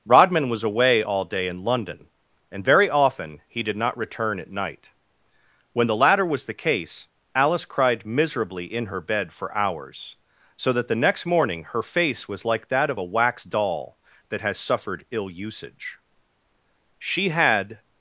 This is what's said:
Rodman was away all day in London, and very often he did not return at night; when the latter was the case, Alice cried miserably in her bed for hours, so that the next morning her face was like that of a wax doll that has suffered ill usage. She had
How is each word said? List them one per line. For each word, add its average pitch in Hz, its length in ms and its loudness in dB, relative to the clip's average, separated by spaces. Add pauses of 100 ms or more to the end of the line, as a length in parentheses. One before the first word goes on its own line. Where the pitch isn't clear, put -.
Rodman 151 440 6
was 110 140 -2
away 113 400 4
all 98 240 0
day 92 220 -2
in 90 160 -6
London, 110 420 -2 (440)
and 95 140 -10
very 170 240 4
often 127 600 0
he 117 140 -8
did 107 140 -4
not 117 220 -2
return 110 420 -4
at - 100 -14
night; 95 420 -8 (800)
when 120 140 4
the 110 140 2
latter 190 220 6
was 156 220 -2
the 107 80 -8
case, 110 540 -4 (280)
Alice 151 300 2
cried 123 400 0
miserably 110 580 -2
in 110 220 -6
her 98 160 -6
bed 98 320 -4
for - 220 -8
hours, 82 600 -4 (400)
so - 160 0
that 120 160 0
the 113 80 0
next 160 300 0
morning 127 380 0 (100)
her 117 80 -2
face 151 480 -4
was 101 160 -8
like 113 240 -2
that 139 200 0
of 117 80 -4
a 98 80 -4
wax 113 400 0
doll 87 540 -2 (320)
that 107 120 -6
has 101 180 -2
suffered - 500 -4
ill 101 220 -4
usage. 95 680 -12 (1000)
She 190 300 -2
had 113 500 2 (220)